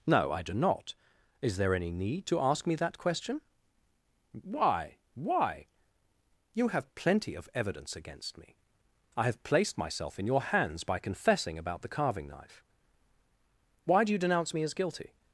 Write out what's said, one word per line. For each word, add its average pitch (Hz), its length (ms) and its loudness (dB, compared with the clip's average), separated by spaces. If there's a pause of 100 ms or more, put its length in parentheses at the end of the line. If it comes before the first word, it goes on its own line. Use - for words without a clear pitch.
"No, 98 240 4
I - 100 -2
do - 120 -6
not. 147 420 0 (460)
Is 104 160 0
there 95 180 4
any 87 160 -2
need 101 360 -4
to 170 120 0
ask 139 280 2
me 165 80 2
that 170 220 -4
question?" 208 440 -4 (880)
"Why? 143 680 -2 (160)
why? 175 540 -2 (880)
You 233 160 2
have 151 260 -2
plenty 180 400 2
of 85 180 -10
evidence 92 420 -4
against - 420 -12
me. - 180 -20 (600)
I 117 100 2
have 120 180 0
placed 180 340 2
myself 78 420 -4
in 98 80 -2
your 131 140 4
hands 98 420 0
by 92 160 0
confessing - 580 0
about 85 240 -6
the - 60 -12
carving 113 400 -2
knife. 71 360 -18 (1200)
Why 185 180 6
do 208 80 2
you 208 60 2
denounce 175 380 2
me 160 100 -2
as 151 100 -4
guilty?" - 400 -4 (200)